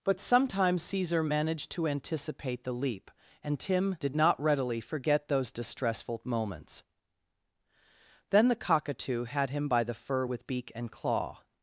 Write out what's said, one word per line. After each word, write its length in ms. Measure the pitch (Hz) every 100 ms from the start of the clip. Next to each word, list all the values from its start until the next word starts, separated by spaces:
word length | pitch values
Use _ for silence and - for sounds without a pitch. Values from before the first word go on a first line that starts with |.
But 160 | - 190
sometimes 640 | - 247 269 190 185 180
Caesar 400 | - 196 170 165
managed 480 | 156 151 156 160 -
to 160 | - 160
anticipate 760 | 143 - 151 - 143 135 123
the 80 | -
leap, 400 | 123 135 98 - _ _ _
and 160 | 147 147
Tim 380 | - 185 196 180
did 160 | 139
not 260 | 147 160 -
readily 400 | 151 143 123 117
forget 460 | - 151 139 147 -
those 240 | 139 127
distressful 720 | - 117 - 120 110 - 117
moments 600 | 127 117 107 80 - - _ _ _ _ _ _ _ _ _ _ _ _ _ - _
then 160 | 202 247
the 80 |
cockatoo 680 | 240 - 156 - 135 - 120
had 240 | 120 143 135
him 160 | 143 147
by 160 | 123
the 100 | 117
fur 320 | 113 - 131
with 240 | 127 123 -
beak 240 | 127 -
and 180 | - 117
claw. 500 | - 135 113 73 - _ _